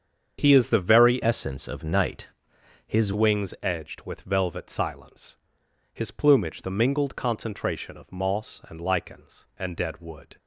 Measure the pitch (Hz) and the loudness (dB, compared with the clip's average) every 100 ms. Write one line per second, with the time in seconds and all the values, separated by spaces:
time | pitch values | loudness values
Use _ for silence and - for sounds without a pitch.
0 | _ _ _ - 143 135 117 110 90 113 | _ _ _ 0 6 6 6 0 6 6
1 | 120 123 113 - - 67 - 71 80 95 | 6 4 0 0 -4 -6 -6 -6 0 0
2 | 85 - - _ _ _ _ _ _ 113 | 0 -4 -16 _ _ _ _ _ _ 0
3 | 104 104 110 104 98 - 98 85 80 - | 0 2 2 2 -2 -4 -4 -4 -6 -12
4 | 95 85 92 95 92 85 - - 82 71 | -10 -10 -2 0 0 -4 -8 -4 -4 -4
5 | 71 - - - _ _ _ _ _ - | -20 -20 -20 -20 _ _ _ _ _ -8
6 | 113 - 147 135 85 - 95 98 123 139 | -8 0 4 4 4 -6 -6 0 0 0
7 | 143 - 127 113 113 101 - 85 - 76 | -4 -2 -4 -2 -6 -4 -4 -4 -8 -14
8 | - 92 95 101 - - - 80 87 92 | -12 -4 -2 -2 -6 -16 -14 -6 -2 -2
9 | - 82 _ - _ _ 92 87 85 76 | -2 -20 _ -20 _ _ -8 -4 -4 -6
10 | 82 78 - - | -12 -12 -16 -20